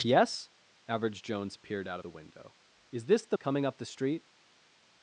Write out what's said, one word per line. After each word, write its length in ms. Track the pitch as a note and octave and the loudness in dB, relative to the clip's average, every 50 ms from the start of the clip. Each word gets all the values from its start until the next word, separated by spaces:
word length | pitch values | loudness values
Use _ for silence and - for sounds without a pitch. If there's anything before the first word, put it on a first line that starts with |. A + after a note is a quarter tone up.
| - | 4
"Yes?" 460 | A#2 C3 E3+ A#3 - - - - - _ _ _ _ _ _ _ | 6 8 8 6 6 2 -12 -12 -16 _ _ _ _ _ _ _
Average 340 | - A#2 A2 A2+ A2+ G#2 F#2+ | -4 -2 0 0 -2 -2 -4
Jones 360 | - - A2 G2+ G2+ G2 - | -6 -4 -4 -4 -4 -6 -8
peered 300 | - - - G#2+ G2 F#2+ | -12 -8 -6 -6 -6 -4
out 120 | F#2+ F2+ F2+ | -6 -8 -8
the 80 | - F2 | -10 -12
window. 440 | E2 E2 D#2 E2 - - - - - _ _ _ _ _ _ _ | -14 -14 -20 -18 -20 -20 -20 -20 -20 _ _ _ _ _ _ _
"Is 140 | - A#2+ A2+ | -10 -8 2
this 200 | C3+ G#3 - - | 4 4 4 4
the 100 | - G#3+ - | -2 -4 -2
coming 260 | - C#3 C#3 C#3+ C#3 | 0 0 2 2 2
up 120 | C3+ - | 0 -2
the 80 | - A#2 | -4 -12
street?" 400 | - - - C3+ C3+ D#3 E3 _ _ _ _ _ _ _ _ _ _ _ _ _ _ _ _ | -12 -4 -2 0 0 0 -2 _ _ _ _ _ _ _ _ _ _ _ _ _ _ _ _